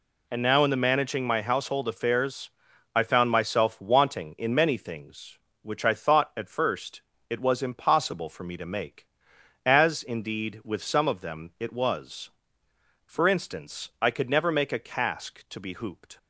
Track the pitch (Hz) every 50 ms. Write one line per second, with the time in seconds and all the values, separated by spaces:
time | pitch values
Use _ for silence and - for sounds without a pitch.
0 | _ _ _ _ _ _ 123 120 120 127 131 147 147 139 139 127 123 127 131 139
1 | 139 131 - 135 127 123 117 110 101 117 123 139 135 - 139 139 127 117 107 -
2 | - 120 120 123 135 139 - - - - _ _ _ _ _ _ _ _ _ 113
3 | 113 - 131 123 120 120 117 113 110 - - 117 113 110 - _ 98 98 120 135
4 | 143 135 - 104 82 78 76 - 113 113 120 143 165 165 127 107 _ 98 85 73
5 | 71 - - - - - - _ _ _ _ _ _ 107 107 - - 117 110 -
6 | - - 151 156 139 - _ 113 104 - - - 160 135 98 - - - - -
7 | _ _ _ _ _ _ 117 110 127 127 127 120 139 123 120 - - 156 156 156
8 | - - 98 82 82 78 - - 92 87 87 85 85 85 98 104 85 73 _ -
9 | _ _ _ _ _ _ _ _ _ _ _ _ _ 127 131 143 156 165 151 -
10 | - 127 120 113 104 110 110 107 110 110 104 110 _ 110 107 98 - - - 151
11 | 151 151 113 85 - 85 80 80 80 85 _ _ 113 - 113 120 127 123 95 76
12 | 67 65 - - - - _ _ _ _ _ _ _ _ _ _ _ _ _ _
13 | _ _ - - 165 185 196 175 - - - 82 71 - - - - - _ _
14 | 113 123 - - 123 120 139 156 156 170 160 143 143 - 135 113 _ - - 127
15 | 123 107 80 - - - _ - - _ - - 92 95 90 - 120 98 82 _
16 | _ _ - _ _